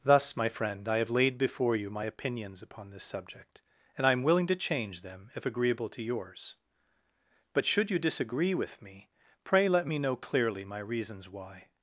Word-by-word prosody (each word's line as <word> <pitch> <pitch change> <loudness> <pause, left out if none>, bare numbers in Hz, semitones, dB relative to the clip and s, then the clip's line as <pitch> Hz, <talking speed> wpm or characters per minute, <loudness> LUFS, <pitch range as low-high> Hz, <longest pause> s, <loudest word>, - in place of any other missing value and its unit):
Thus, 140 0 +6
my 115 -1 +1
friend, 105 -2 -5
I 110 0 +2
have 115 0 0
laid 125 +2 +4
before 125 -2 +1
you 105 -2 -3
my 105 +1 -5
opinions 110 -4 -6
upon 105 -2 -15
this 100 -1 -7
subject, - - -8 0.4
and 135 - 0
I 135 - +8
am 125 -1 +2
willing 175 +4 +4
to 185 - +3
change 115 - -2
them 95 +3 -15
if - - -8
agreeable 120 -2 0
to 115 - -8
yours. 110 -6 -6 1.0
But - - +2
should 205 +1 +3
you 175 - +2
disagree 160 +2 +1
with - - -4
me, 100 -1 -18 0.3
pray 195 +1 +5
let 180 -3 +3
me 155 -1 -1
know 135 -2 0
clearly 115 -8 -1
my 100 +1 -9
reasons 105 -3 -6
why. 95 -1 -14
115 Hz, 195 wpm, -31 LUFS, 100-135 Hz, 1.0 s, I